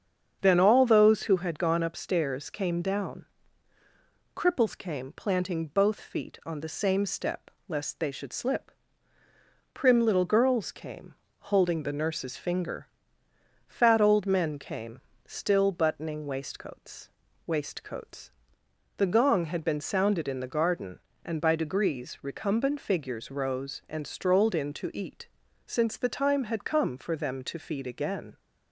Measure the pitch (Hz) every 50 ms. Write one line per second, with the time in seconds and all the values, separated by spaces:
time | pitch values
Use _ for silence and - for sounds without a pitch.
0 | _ _ _ _ _ _ _ _ - 190 180 175 185 202 240 262 262 226 226 214
1 | 214 214 220 - - - 196 175 175 175 160 - 175 165 165 170 165 165 - -
2 | - - 190 170 156 139 131 143 - - - - 202 175 170 170 165 190 196 208
3 | 196 147 127 - - _ _ _ _ _ _ _ _ _ _ _ _ _ _ _
4 | _ _ _ _ _ _ _ - - 359 349 - 233 - - _ - 185 151 131
5 | 131 135 - - - 220 185 185 175 - 175 165 165 147 _ 196 202 208 208 -
6 | - - - 156 - - - - _ 165 160 147 151 160 - - - 196 190 196
7 | 202 - - - - 143 - - _ - _ _ _ - 170 147 147 - - _
8 | 165 143 135 - - 127 - - - 247 269 - _ _ _ _ _ _ _ _
9 | _ _ _ _ _ _ _ _ _ _ _ _ _ _ _ - - 254 247 240
10 | 233 226 196 180 180 - 214 220 254 262 254 226 - - - - - 131 110 -
11 | - - 135 _ _ _ _ _ - - 208 196 180 175 170 160 143 143 143 143
12 | 156 160 156 - - 127 - - - 175 175 185 175 - 95 73 - _ _ _
13 | _ _ _ _ _ _ _ _ _ _ _ _ _ _ - - 240 233 226 220
14 | 208 208 208 214 180 196 190 185 170 156 151 143 - - 156 123 113 113 117 131
15 | _ _ _ _ _ - - - - - 202 196 196 196 175 - 165 156 - -
16 | 156 160 151 151 151 143 135 135 139 - - - - - - _ _ - - -
17 | - _ _ _ _ _ _ _ _ - 165 151 147 - - - _ - - 64
18 | - _ - - - - _ _ _ _ _ _ _ _ _ _ _ _ _ -
19 | 202 180 175 226 254 285 233 180 170 151 175 170 156 165 151 147 - - - 190
20 | 196 208 208 175 147 139 135 131 127 127 - 151 160 180 175 - 104 92 92 -
21 | _ _ _ _ _ 170 170 151 156 160 165 156 160 151 170 202 214 175 143 123
22 | - - - - - 139 - - - 202 208 233 254 277 294 285 - - 196 165
23 | 127 120 120 110 - - 135 139 135 135 131 131 139 139 - - _ - 160 156
24 | 147 - - - - 180 185 190 214 226 185 160 139 147 147 - - - - 202
25 | 196 151 _ _ - _ _ _ _ _ _ _ _ - - - 233 220 - -
26 | - 247 - - 277 285 285 277 247 202 226 208 - - - 311 254 156 123 131
27 | - - 165 143 151 135 131 131 127 - - 160 - - 160 135 127 127 123 -
28 | 143 170 196 156 - 107 - _ _ _ _ _ _ _